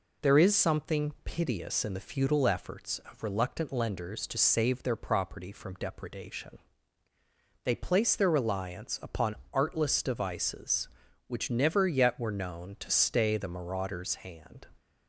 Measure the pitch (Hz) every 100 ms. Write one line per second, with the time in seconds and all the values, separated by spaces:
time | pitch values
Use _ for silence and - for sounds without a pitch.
0 | _ _ 139 143 185 196 170 156 - 156
1 | 147 - - - 156 98 - - 107 95
2 | - - 135 147 127 90 - - - -
3 | - - 107 101 123 - 156 127 113 92
4 | 87 110 - - - - 117 123 127 117
5 | - 104 95 - 92 - - 92 95 -
6 | 95 98 95 - - - _ _ _ _
7 | _ _ _ _ _ _ - 120 - 180
8 | 226 - 196 151 113 98 92 90 117 -
9 | - - 110 107 - 135 151 160 147 -
10 | - 117 95 87 - - - - - -
11 | - _ _ 120 - 120 147 196 190 135
12 | 123 - 113 101 92 85 90 101 - -
13 | - 123 110 107 98 87 87 92 95 90
14 | 90 - 95 82 76 - - - _ _